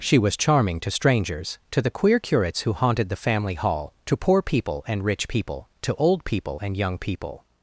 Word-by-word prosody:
She 145 - +6
was 105 -5 +3
charming 115 - +3
to 85 - -5
strangers, 115 - +1
to - - +1
the - - 0
queer 220 +5 +4
curates 95 - 0
who 115 - -1
haunted 120 -4 +1
the 100 - -6
family 105 -5 0
hall, 80 - -3
to - - +1
poor 190 +1 +4
people 115 - -2
and 105 -3 -3
rich 105 -3 -1
people, - - -5
to - - -1
old 170 +3 +3
people 100 -5 -4
and 100 -1 -5
young 95 -3 -1
people. 95 0 -8
105 Hz, 205 wpm, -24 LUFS, 95-140 Hz, -, She